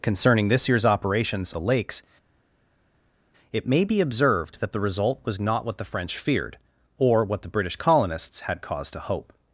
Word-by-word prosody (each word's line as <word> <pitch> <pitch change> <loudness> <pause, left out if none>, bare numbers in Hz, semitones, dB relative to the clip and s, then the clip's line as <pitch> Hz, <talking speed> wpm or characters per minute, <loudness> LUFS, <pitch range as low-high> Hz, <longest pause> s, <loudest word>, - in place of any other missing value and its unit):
Concerning 110 0 +3
this 130 +5 +4
year's 120 -3 +3
operations 100 -2 +1
the 85 - -6
Lakes, 120 +4 0 1.5
it - - -3
may 145 +8 +4
be 205 -1 +1
observed 120 - +1
that - - -4
the 110 - -5
result 105 +6 -1
was 110 -4 -4
not 110 +3 -1
what 115 - -6
the 110 - -8
French 90 -2 -5
feared, - - -2 0.4
or 115 -3 +4
what 105 -1 -5
the 85 - -12
British 90 -2 -2
colonists 95 - +2
had - - -6
cause - - -6
to - - -8
hope. - - -6
110 Hz, 175 wpm, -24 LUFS, 100-125 Hz, 1.5 s, this